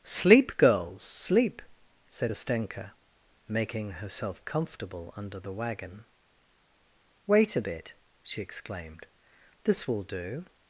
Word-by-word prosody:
'Sleep, 225 +8 +8
girls, - - +4
sleep!' 225 +4 +1 0.5
said - - -4
Ustenka, 115 -5 -4 0.5
making 110 -1 -4
herself 100 0 -7
comfortable 90 - -7
under 100 -1 -10
the 95 +1 -11
wagon. 105 -1 -8 1.2
'Wait 210 +1 +4
a - - +1
bit,' 80 - -9 0.3
she - - -6
exclaimed, 80 -1 -11 0.6
'this 210 -8 0
will 110 -5 -3
do!' 95 - -9
110 Hz, 105 wpm, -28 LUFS, -, 1.2 s, Sleep